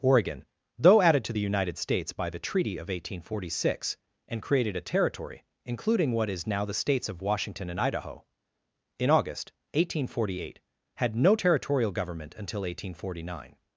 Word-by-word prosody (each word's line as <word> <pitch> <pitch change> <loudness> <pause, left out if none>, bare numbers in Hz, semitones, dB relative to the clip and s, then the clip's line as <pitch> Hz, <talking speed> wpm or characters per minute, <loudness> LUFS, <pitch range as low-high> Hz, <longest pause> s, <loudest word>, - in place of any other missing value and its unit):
Oregon, 130 -5 +3 0.3
though 190 +7 +10
added 160 -8 +6
to 115 - -4
the 105 -2 -1
United 100 -4 -1
States - - -1
by - - -3
the - - -9
treaty - - -1
of 85 - -10
eighteen 90 0 -5
forty 90 -3 -4
six, - - -1 0.3
and 115 -2 -4
created 125 -7 +1
a 90 - -4
territory, - - -2 0.2
including 155 - +1
what 110 -2 0
is 90 -3 -4
now 100 -1 -1
the 100 -1 -5
states 130 -2 +1
of 90 - -9
Washington 100 -1 -2
and 85 +1 -5
Idaho, - - -2 0.7
in - - +1
August, - - +2 0.2
eighteen 155 -4 +1
forty 110 -5 -2
eight, 90 - -7 0.4
had 120 -3 -1
no 180 - +6
territorial 145 - +2
government 85 -4 -6
until 100 -1 -5
eighteen 90 +1 -6
forty 85 -1 -7
nine. 85 -4 -10
105 Hz, 180 wpm, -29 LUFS, 90-130 Hz, 0.7 s, though